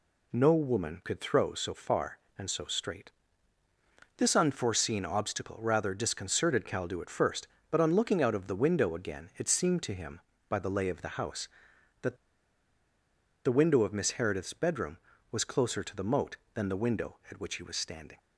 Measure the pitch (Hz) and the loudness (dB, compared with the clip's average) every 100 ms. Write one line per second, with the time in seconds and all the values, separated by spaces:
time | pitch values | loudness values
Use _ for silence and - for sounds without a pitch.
0 | _ _ _ 120 139 165 139 113 80 92 | _ _ _ 4 6 6 4 0 -2 -8
1 | - 98 - 139 90 82 - - - 104 | -8 -8 2 2 2 -2 -8 -8 0 0
2 | 71 - _ - 98 - 78 - - 90 | 0 -8 _ -12 -8 -6 -6 -6 -6 -10
3 | - _ _ _ _ _ _ _ _ _ | -14 _ _ _ _ _ _ _ _ _
4 | - - 240 214 156 - 120 107 - 107 | -20 0 2 4 4 2 0 2 0 -2
5 | 87 101 110 - - 90 113 110 101 95 | 0 -2 -2 -6 -10 -4 2 2 2 -2
6 | 113 - 95 - 170 123 - 92 87 87 | -4 -4 -2 0 2 2 0 -6 -4 -6
7 | 78 - 139 - - _ _ 156 160 185 | -8 0 0 0 -12 _ _ 2 4 4
8 | 233 190 123 104 95 95 147 175 101 85 | 4 2 4 0 -4 2 2 4 2 0
9 | 87 71 80 - - - 180 180 - 92 | -8 -10 -14 -8 -2 0 2 0 -2 -6
10 | 78 76 _ _ _ 101 95 98 95 87 | -8 -12 _ _ _ -2 0 0 0 -2
11 | 78 - 92 - - - - _ _ _ | -6 -6 -6 -6 -12 -14 -20 _ _ _
12 | 127 - _ _ _ _ _ _ _ _ | -6 -6 _ _ _ _ _ _ _ _
13 | _ _ _ _ - 123 165 139 101 104 | _ _ _ _ 2 4 6 6 4 0
14 | - - 113 95 - - 165 147 80 80 | -2 0 0 0 -4 -4 -2 -2 -6 -8
15 | _ _ _ 110 - - 120 - 90 - | _ _ _ -6 -2 0 0 -2 -6 -6
16 | 98 135 87 - _ - 98 95 120 101 | 0 0 -2 -8 _ -4 -2 0 0 0
17 | 73 - - - 90 - 85 - - 82 | -4 -10 -20 -10 -8 -8 -8 -8 -8 -10
18 | 76 - _ | -14 -20 _